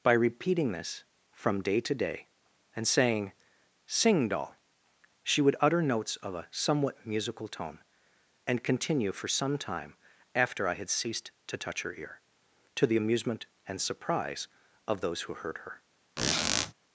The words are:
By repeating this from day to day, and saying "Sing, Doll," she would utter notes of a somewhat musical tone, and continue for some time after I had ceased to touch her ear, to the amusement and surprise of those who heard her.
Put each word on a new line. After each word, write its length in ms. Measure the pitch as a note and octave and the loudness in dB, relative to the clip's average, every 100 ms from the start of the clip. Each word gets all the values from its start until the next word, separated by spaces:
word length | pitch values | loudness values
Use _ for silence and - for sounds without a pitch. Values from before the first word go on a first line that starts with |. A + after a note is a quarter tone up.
By 100 | B2+ | 6
repeating 580 | A#2+ A#2+ A#2+ F#3 E3+ C3+ | 6 4 0 0 2 0
this 320 | E2+ - - - _ _ | -2 -8 -12 -16 _ _
from 300 | - A#2+ G2+ | -2 0 0
day 180 | F#2+ G#2 | 0 0
to 120 | - | 0
day, 320 | C3 F2+ D2+ - _ _ _ _ | -2 -2 -4 -12 _ _ _ _
and 120 | - A2+ | -4 2
saying 460 | - B2 A2 G2 _ _ _ _ _ | 4 4 2 -2 _ _ _ _ _
"Sing, 420 | - - A#3 F#3 A2+ | -6 2 4 6 4
Doll," 280 | F2 C2+ - _ _ _ _ _ _ | 0 -4 -12 _ _ _ _ _ _
she 200 | - - | -2 4
would 140 | C#3 C#3 | 4 6
utter 180 | D3 E3+ | 4 4
notes 360 | D#3 A2+ G#2+ - | 2 0 -2 -6
of 160 | G#2 | -6
a 140 | F2 - | -8 -10
somewhat 480 | - - D3 C3+ - | -4 0 2 0 -4
musical 420 | - G#2+ G#2+ - G#2+ | -4 -2 -2 -6 -10
tone, 360 | - D#2+ D2 _ _ _ _ _ _ - | -8 -10 -10 _ _ _ _ _ _ -4
and 180 | B2 | -2
continue 480 | - B2+ - D3+ G2+ | 0 -2 0 0 0
for 160 | - G2+ | -4 -4
some 300 | - C3+ C#3+ | -2 -2 -4
time 380 | - E2+ D2 _ _ _ _ | -4 -8 -8 _ _ _ _
after 320 | B2 B2+ - F#2+ | -2 0 0 -2
I 80 | |
had 140 | E2+ F#2+ | -2 -4
ceased 440 | - A#2 A2 - _ - | -4 -4 -6 -10 _ -12
to 100 | - | -8
touch 240 | - - | -6 -6
her 120 | F2 | -8
ear, 280 | F2 D2 - _ _ _ _ _ - | -10 -14 -14 _ _ _ _ _ 0
to 100 | B2 | 2
the 100 | A2+ | 4
amusement 480 | G#2+ A#2 B2 A2+ - _ - | 2 0 0 -6 -10 _ -10
and 120 | F#2+ | -6
surprise 680 | - G2 - E3 D2 C#2+ - _ _ _ - | -4 -4 -2 -2 -2 -8 -12 _ _ _ -4
of 140 | G2+ | -2
those 200 | F2+ E2+ | -2 -4
who 120 | - | -8
heard 240 | D#2 E2 - | -8 -8 -10
her. 240 | - - _ _ _ - C2 - D2 A1 D2 - _ | -14 -18 _ _ _ 0 2 2 2 2 0 -8 _